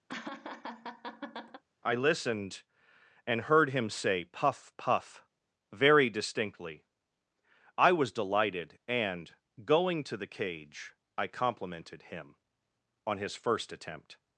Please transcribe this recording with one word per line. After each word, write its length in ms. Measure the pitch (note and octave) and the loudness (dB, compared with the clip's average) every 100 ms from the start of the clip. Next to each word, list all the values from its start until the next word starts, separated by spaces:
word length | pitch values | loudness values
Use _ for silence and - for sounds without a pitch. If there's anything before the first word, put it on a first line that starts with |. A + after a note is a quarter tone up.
| _ - - C4+ - - G#3 A#3 A#3 - C#4+ - C#4+ A#3 - - _ _ A2+ | _ -12 -10 -12 -12 -12 -12 -12 -14 -12 -14 -12 -12 -12 -14 -20 _ _ -2
I 100 | A#2+ | 2
listened 680 | C#3 E3 B2+ A2 G2 - _ _ _ _ _ _ - | 2 2 -2 -2 -4 -10 _ _ _ _ _ _ -2
and 140 | A#2 | -2
heard 280 | A2+ D#3 C#3+ | 4 4 6
him 200 | C3 A2+ | 2 -2
say 340 | - A2+ F#2 | 0 0 0
"Puff," 480 | E2 - C#3+ - - - | -2 0 0 0 -16 -6
"Puff," 440 | - G#2+ - - _ _ _ _ _ | 0 0 0 -20 _ _ _ _ _
very 380 | G2 C#3 D3+ B2+ | 2 6 6 6
distinctly. 760 | G#2 - - G#2 - E2+ D2+ _ _ _ _ _ _ _ _ _ - | 0 -4 -4 -4 -6 -12 -12 _ _ _ _ _ _ _ _ _ 4
I 140 | D#3 | 4
was 200 | F3 B2 | 6 2
delighted 680 | - G2 G2+ G#2+ F2+ D#2+ - - | 0 0 2 2 -2 -10 -14 -6
and, 440 | B2 G#2 F2 D#2+ _ _ - G#2 | -2 -2 -4 -10 _ _ -16 2
going 360 | D#3 F#3 E3 | 4 4 -2
to 120 | C3+ G#2+ | -4 -8
the 100 | G2 | -8
cage, 680 | - G2 D#2+ D2+ - - _ _ - | -6 -6 -6 -14 -16 -18 _ _ -6
I 100 | G2+ | -6
complimented 760 | - B2 A2+ F#2 E2+ - D#2+ | -2 -2 -2 -10 -10 -12 -18
him 320 | - F2 C#2+ _ _ _ _ _ _ _ - | -14 -14 -14 _ _ _ _ _ _ _ -6
on 120 | G2+ | -4
his 180 | G2 - | -6 -4
first 360 | A#2+ G#2+ - | -2 -2 -4
attempt. 440 | E2+ - D#2 _ - _ | -12 -12 -14 _ -20 _